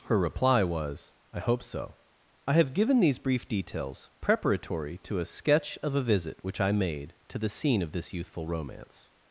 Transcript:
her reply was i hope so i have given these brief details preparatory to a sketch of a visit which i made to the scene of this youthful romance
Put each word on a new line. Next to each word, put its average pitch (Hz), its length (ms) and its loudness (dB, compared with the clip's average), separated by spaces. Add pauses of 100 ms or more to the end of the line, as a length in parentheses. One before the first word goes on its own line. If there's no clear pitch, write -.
her 113 120 4
reply 110 460 4
was 80 500 -4 (180)
i - 80 -4
hope 123 220 0
so - 340 -8 (520)
i 135 60 0
have 147 200 4
given 220 260 4
these 151 200 4
brief 131 280 0
details 80 600 -4 (100)
preparatory 92 800 0
to 98 200 -4
a 85 60 -2
sketch - 580 0
of 147 100 -2
a 139 80 0
visit 98 400 2
which 92 180 -6
i 101 120 4
made 82 420 0 (140)
to - 100 -10
the 104 120 -2
scene 120 320 2
of 80 100 -2
this 85 200 -6
youthful 85 360 -6
romance 71 640 -6 (200)